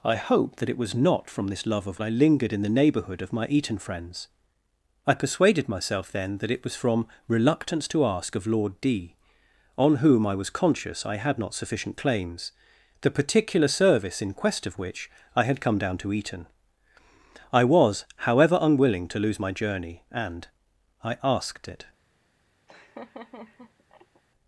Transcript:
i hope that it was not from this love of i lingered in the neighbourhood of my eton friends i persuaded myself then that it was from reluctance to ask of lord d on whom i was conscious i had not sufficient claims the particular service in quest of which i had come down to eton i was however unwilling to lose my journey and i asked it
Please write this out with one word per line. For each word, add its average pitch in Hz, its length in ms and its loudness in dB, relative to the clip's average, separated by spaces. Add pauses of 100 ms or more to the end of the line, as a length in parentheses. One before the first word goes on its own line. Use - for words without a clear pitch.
i 113 120 2
hope - 400 0
that - 140 -4
it 127 100 -6
was 110 160 -4
not 135 340 0
from 101 180 -4
this 98 200 -6
love 104 180 -2
of 98 160 -8
i 107 60 -4
lingered 123 440 4
in 101 100 -4
the 104 80 -2
neighbourhood 117 500 2
of 92 120 -8
my 110 160 -4
eton 143 320 -2
friends 87 480 -10 (800)
i 135 60 4
persuaded 180 540 2
myself 95 440 -4
then 98 260 -4
that 110 140 -4
it 127 100 -4
was 120 140 -6
from 113 320 0 (180)
reluctance 135 640 0
to 151 180 2
ask 92 300 -4
of 98 100 -4
lord 107 340 -2
d 101 360 -2 (600)
on 147 200 4
whom 123 280 6
i 98 120 0
was 98 140 -6
conscious - 540 -2
i 107 120 -6
had 123 240 -4
not 95 160 -6
sufficient - 400 -6
claims 90 560 -4 (480)
the 139 100 2
particular 165 560 2
service 131 560 2
in 95 120 -4
quest - 340 -4
of - 100 -10
which - 320 -10 (240)
i 120 80 2
had 131 180 0
come 107 200 0
down 92 180 -4
to 101 140 -4
eton 95 340 -6 (1040)
i 123 120 6
was 123 420 6 (120)
however 151 440 4
unwilling 131 460 4
to 107 120 -6
lose 104 200 0
my 95 100 -2
journey 92 640 -6
and 87 340 -8 (560)
i 113 220 -4
asked - 440 -2
it - 180 -18 (2500)